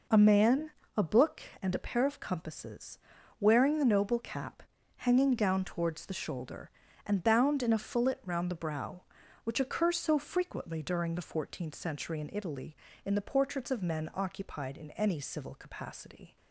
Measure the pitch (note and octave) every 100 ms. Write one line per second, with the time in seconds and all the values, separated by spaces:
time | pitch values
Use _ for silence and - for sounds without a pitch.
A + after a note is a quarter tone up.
0 | _ G#3+ G#3 G#3 A3 C4+ D#4 _ _ -
1 | E3 G#3+ C4+ - - - F#3 E3+ - A#3
2 | C#4 - - E3 D#3+ - - G2+ - -
3 | _ - - _ G#3 A#3 C#4 D#4 C4+ G3+
4 | G3+ A#3+ - C#3+ C#3+ - - _ _ _
5 | - B3 C#4 B3 G3+ F#3+ F#3 - E3+ D#3
6 | - F#3 - C3 C3 - - _ _ -
7 | - G3 A3 A3+ C#4 D4 A#3 A3 - A#3+
8 | B3 - F3+ F3 F3 F3 D#3+ D3 G#2 F3
9 | _ - - - - A3+ C4 - E4+ E4+
10 | - D4+ - F4+ F4+ - - D#3+ D3+ F3
11 | E3+ E3+ - D#3+ - - E3 - E3+ D3
12 | - D#3 D3 G3+ F#3+ C3+ C#3 - - -
13 | - G3+ - C4+ C#4 C#4+ - A#3+ F3+ D#3
14 | D#3 - F#3+ - - - C3+ C#3+ D3+ -
15 | G#3 D#3+ - D3+ C3+ C#3 - - - -
16 | - - - _ _